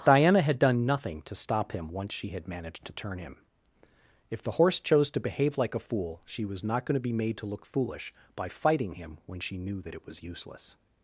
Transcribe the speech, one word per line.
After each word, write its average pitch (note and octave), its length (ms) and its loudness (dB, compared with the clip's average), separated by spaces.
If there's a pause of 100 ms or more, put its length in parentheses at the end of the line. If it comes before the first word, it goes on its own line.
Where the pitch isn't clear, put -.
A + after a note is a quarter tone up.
Diana D#3 380 8
had C#3+ 160 2
done B2 280 4
nothing A2 380 -2
to - 120 -10
stop - 380 -2
him E2 180 -6
once G2 220 -6
she - 160 -8
had E2+ 180 -8
managed E2 380 -10
to - 80 -12
turn F#2+ 260 -8
him. E2 180 -12 (920)
If A2 100 -6
the B2 100 -2
horse F3 280 4
chose D3 320 4
to - 80 -2
behave C#3 380 0
like A#2+ 180 0
a A2 40 -2
fool E2+ 460 -4
she - 180 -6
was G2 200 -6
not A#2 220 -2
going C#3+ 100 0
to C3+ 40 0
be A#2+ 140 -2
made A2 240 -2
to - 80 -8
look G2+ 200 -8
foolish - 480 -4 (220)
by F#2 140 -4
fighting C3 460 0
him E2 320 -12
when F#2 140 -8
she F#2 180 -6
knew F#2+ 240 -6
that E2 120 -10
it D#2+ 120 -14
was - 160 -14
useless. - 560 -12 (260)